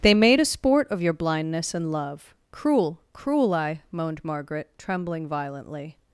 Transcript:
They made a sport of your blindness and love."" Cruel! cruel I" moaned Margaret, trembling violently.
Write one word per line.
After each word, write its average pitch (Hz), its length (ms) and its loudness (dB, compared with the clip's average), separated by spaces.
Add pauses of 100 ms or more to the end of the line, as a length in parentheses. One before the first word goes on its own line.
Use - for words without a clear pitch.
They - 140 8
made 233 260 6
a 311 60 4
sport 277 440 2
of 185 120 -2
your 170 100 2
blindness 160 640 -2
and 165 180 -4
love."" 143 420 -8 (180)
Cruel! 202 500 0 (100)
cruel 269 420 0
I" 156 280 -4 (100)
moaned 160 320 -6
Margaret, 151 540 -8
trembling 170 500 -6
violently. 143 680 -10 (160)